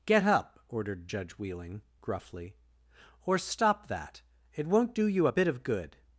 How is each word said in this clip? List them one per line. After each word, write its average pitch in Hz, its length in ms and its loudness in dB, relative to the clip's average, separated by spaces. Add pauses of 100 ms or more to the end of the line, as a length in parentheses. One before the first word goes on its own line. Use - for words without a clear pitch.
"Get 208 200 4
up!" - 420 0
ordered 98 420 -6
judge 95 260 -6
Wheeling, 92 480 -8 (200)
gruffly, 90 540 -8 (720)
"or 185 120 0
stop - 500 0
that! - 340 -8 (340)
It 151 120 -4
won't 226 280 2
do 214 120 2
you 190 200 4
a 127 60 6
bit 180 180 2
of 127 140 -4
good." 95 340 -4 (220)